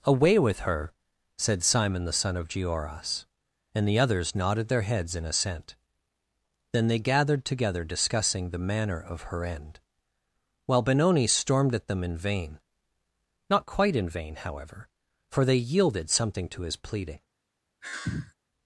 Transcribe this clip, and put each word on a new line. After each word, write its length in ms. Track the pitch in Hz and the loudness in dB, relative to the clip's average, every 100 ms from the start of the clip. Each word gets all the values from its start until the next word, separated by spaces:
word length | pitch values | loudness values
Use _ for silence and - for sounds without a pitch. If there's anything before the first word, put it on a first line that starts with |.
"Away 360 | - 131 156 214 | 4 4 6 6
with 220 | 123 92 | 4 2
her," 320 | - 78 76 _ _ _ _ - | -2 -2 -4 _ _ _ _ -4
said 260 | - 98 | -2 2
Simon 420 | - 123 104 92 | 2 2 2 0
the 80 | 87 | -2
son 220 | - 98 | -2 0
of 120 | 90 82 | -2 -4
Gioras, 800 | 98 90 80 73 76 - - - _ _ _ _ | -4 -2 -2 -4 -8 -8 -8 -8 _ _ _ _
and 120 | 110 104 | 0 2
the 120 | 104 | 4
others 340 | 131 95 85 | 4 2 -2
nodded 340 | 104 92 107 113 | -2 0 0 0
their 140 | 127 | -2
heads 340 | 101 113 85 | 0 -2 -2
in 100 | 82 | -6
assent. 500 | 80 - 101 85 - - _ _ _ _ _ _ _ _ _ | -4 -2 -2 -6 -12 -20 _ _ _ _ _ _ _ _ _
Then 160 | 120 113 | 0 2
they 120 | 117 | 2
gathered 460 | 110 139 143 143 | 2 2 2 0
together 380 | - 127 110 90 | -2 -2 0 -2
discussing 680 | 80 - - 110 - 98 90 | -4 -4 0 0 0 -2 -4
the 80 | 87 | -4
manner 420 | 92 107 107 85 | -2 -2 -2 -4
of 240 | - 82 | -6 -10
her 220 | - 87 | -6 -6
end, 340 | 87 80 76 - _ _ _ _ _ _ _ _ | -6 -6 -12 -18 _ _ _ _ _ _ _ _
while 160 | - 127 | 0 2
Benoni 460 | 117 135 170 170 113 | 4 4 6 4 4
stormed 480 | - - 135 139 | 2 2 2 4
at 120 | 117 - | 0 -2
them 160 | 95 | -2
in 140 | 87 82 | -2 -2
vain. 420 | 101 101 78 76 _ _ _ _ _ _ _ _ _ | -2 -2 -4 -12 _ _ _ _ _ _ _ _ _
Not 180 | 202 - | 0 0
quite 280 | - 202 | 0 2
in 140 | 139 90 | 2 -2
vain, 280 | 85 78 78 | -4 -8 -10
however, 520 | - 71 - 101 - _ _ _ _ | -10 -10 -12 -18 -20 _ _ _ _
for 140 | - | 0
they 120 | 131 131 | 4 2
yielded 540 | 120 175 175 104 80 | 2 4 4 2 -2
something 380 | - 113 98 85 | -2 0 -4 -6
to 140 | - | -6
his 160 | 85 - | -8 -8
pleading. 420 | - 110 87 69 _ _ _ _ _ _ - - - - - _ _ _ | -6 -6 -6 -12 _ _ _ _ _ _ -14 -8 -6 -6 -10 _ _ _